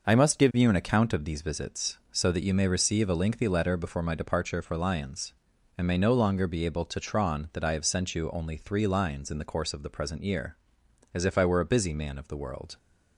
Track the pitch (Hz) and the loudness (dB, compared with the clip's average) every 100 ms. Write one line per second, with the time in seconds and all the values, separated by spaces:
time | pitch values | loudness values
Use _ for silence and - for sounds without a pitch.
0 | - 117 151 - 135 120 123 90 - 107 | 6 6 6 6 4 6 6 4 4 2
1 | 117 85 76 73 78 71 - - - - | 4 0 -2 -4 -4 -6 -8 -6 -8 -8
2 | _ - 92 85 98 95 95 90 - 107 | _ 0 2 2 2 2 2 2 2 2
3 | 101 82 98 117 117 87 85 90 87 90 | 2 2 0 0 0 2 2 -2 -2 -4
4 | 85 80 - 87 87 87 - 82 90 87 | -2 -4 -2 -2 -2 -6 -4 -4 -2 -2
5 | 69 71 - _ _ _ _ - 87 90 | -4 -10 -14 _ _ _ _ -4 0 2
6 | 104 127 104 95 92 82 82 82 82 - | 4 4 2 0 -2 -2 -2 -2 -4 -8
7 | - 107 95 73 80 90 80 80 - 92 | -4 -2 -2 -2 -6 -4 -4 -2 -2 -2
8 | 90 87 80 85 80 78 - 101 107 95 | -2 -4 -4 -6 -6 -8 -4 -2 0 0
9 | 90 69 71 76 76 82 78 76 76 - | -2 -4 -8 -8 -4 -4 -4 -6 -10 -6
10 | - 87 92 90 - - _ _ _ _ | -6 -4 -4 -4 -6 -14 _ _ _ _
11 | _ 90 90 98 90 90 82 123 90 76 | _ -2 0 4 4 2 2 0 0 -4
12 | 73 69 71 71 67 - - - _ _ | -6 -10 -10 -10 -8 -10 -14 -18 _ _
13 | _ | _